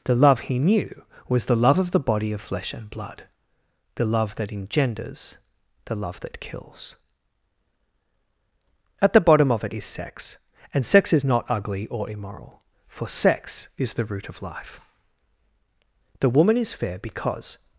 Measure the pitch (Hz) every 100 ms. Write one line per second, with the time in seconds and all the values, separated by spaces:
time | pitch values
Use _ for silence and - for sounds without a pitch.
0 | - 123 143 127 - 123 156 220 - -
1 | _ - - 123 - 113 123 151 180 170
2 | 131 107 107 104 - 90 - 120 107 113
3 | 98 - - _ _ _ _ _ _ -
4 | 110 113 107 - 120 104 95 151 131 104
5 | 85 - - - _ _ _ _ - 104
6 | 95 - - - - - - - - -
7 | _ _ _ _ _ _ _ _ _ _
8 | _ _ _ _ _ _ _ _ _ _
9 | 202 220 175 151 139 113 107 113 - -
10 | - - - - _ _ - 147 123 202
11 | - 151 135 120 - 110 101 98 104 113
12 | 104 104 98 104 - - _ _ _ -
13 | 117 - 196 - - - - - 131 -
14 | 110 98 - - 92 - - - _ _
15 | _ _ _ _ _ _ _ _ _ _
16 | _ _ 131 131 185 233 226 - 101 92
17 | 107 - 127 85 - - _